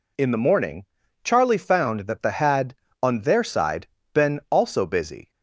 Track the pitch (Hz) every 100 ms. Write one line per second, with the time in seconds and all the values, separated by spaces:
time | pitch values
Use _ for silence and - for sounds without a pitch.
0 | _ - 131 113 131 190 92 78 - _
1 | _ _ - 240 254 208 - 185 131 107
2 | 98 - 110 98 147 139 131 - _ _
3 | 127 120 113 220 226 104 78 80 - _
4 | _ 151 147 147 _ 165 226 - 90 90
5 | 78 60 - _